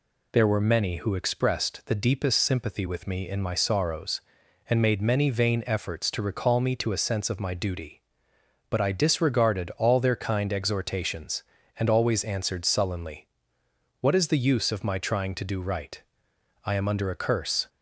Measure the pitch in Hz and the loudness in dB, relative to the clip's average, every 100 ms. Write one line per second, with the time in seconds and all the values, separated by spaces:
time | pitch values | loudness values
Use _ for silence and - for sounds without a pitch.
0 | _ _ _ 117 107 104 107 117 98 87 | _ _ _ 4 4 4 4 2 2 -2
1 | 110 95 - - 117 85 - - - 107 | -2 -2 -4 0 0 0 -4 -8 -4 0
2 | 120 135 139 - - 127 107 - 90 90 | 2 2 0 0 0 0 -2 -4 -4 -4
3 | - 92 95 101 92 90 - 104 87 80 | -4 -4 -2 -2 -2 -2 0 0 0 -4
4 | 90 - _ _ _ _ - 117 110 104 | -6 -10 _ _ _ _ 0 2 4 4
5 | 110 127 147 117 120 117 113 110 - 82 | 2 2 2 2 2 2 0 -2 -2 -4
6 | - - 101 - 123 120 127 127 113 95 | -4 -2 -4 0 2 2 2 -2 -2 -2
7 | - 110 - 101 95 90 101 87 78 - | -2 -2 -2 -4 -4 -2 -4 -4 -8 -16
8 | _ _ _ _ _ _ _ 110 101 95 | _ _ _ _ _ _ _ 0 0 2
9 | 160 - 156 123 113 95 87 - 113 127 | 0 2 2 4 2 2 -4 0 2 4
10 | 127 123 - 104 101 98 98 101 - 95 | 2 0 0 0 0 -2 -2 -4 -2 -4
11 | 87 82 73 - _ _ _ - 113 113 | -4 -8 -8 -10 _ _ _ -2 2 4
12 | 117 113 110 98 - 92 - - 98 87 | 4 0 -2 -4 -4 -2 0 0 0 -2
13 | 82 76 _ _ _ _ _ _ _ _ | -6 -10 _ _ _ _ _ _ _ _
14 | 131 185 170 151 123 123 - 104 107 95 | 2 2 2 2 2 2 0 -2 -2 -2
15 | - 104 95 95 92 98 90 87 71 - | -2 -2 -2 -4 -4 -4 -2 -6 -6 -18
16 | _ _ _ _ _ _ - 101 101 104 | _ _ _ _ _ _ -4 -2 0 0
17 | 98 90 - 107 - - - _ | -2 -2 -2 -2 0 -4 -6 _